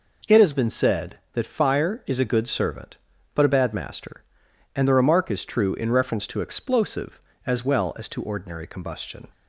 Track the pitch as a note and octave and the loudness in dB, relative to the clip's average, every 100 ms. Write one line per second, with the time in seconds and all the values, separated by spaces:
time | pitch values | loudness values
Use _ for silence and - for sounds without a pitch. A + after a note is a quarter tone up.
0 | _ _ - A3 F#3 C#3 A#2 - B2 F2+ | _ _ 6 8 8 4 0 2 2 2
1 | E2+ - _ - A2 - C#3+ C#3 E3 A3 | -4 -12 _ -6 -6 0 2 2 0 -4
2 | - B2+ A#2+ A2+ A2+ - F#2 C#2+ - - | -4 -2 0 0 0 -2 -4 -4 -16 -20
3 | _ _ _ - C#3+ C3+ B2 G#2+ B1+ - | _ _ _ 2 4 4 2 -2 -6 -12
4 | - - _ _ _ _ _ - C3+ C3 | -14 -18 _ _ _ _ _ 0 2 4
5 | C3 F3 - F#2+ - - G2 - A2+ B2 | 4 2 0 -6 -4 0 0 0 0 0
6 | B2+ A2 - G#2+ F2 - - B3+ G#3+ - | 0 -4 -4 -6 -6 -8 -2 0 0 -6
7 | C2 - _ _ - B2 B2 C3 F2+ - | -8 -14 _ _ -4 -2 0 0 -2 -6
8 | A2 - G#2 G2+ F#2+ E2 E2 F#2+ E2+ D#2 | -8 -8 -6 -8 -8 -10 -10 -10 -8 -10
9 | - - - _ | -12 -14 -18 _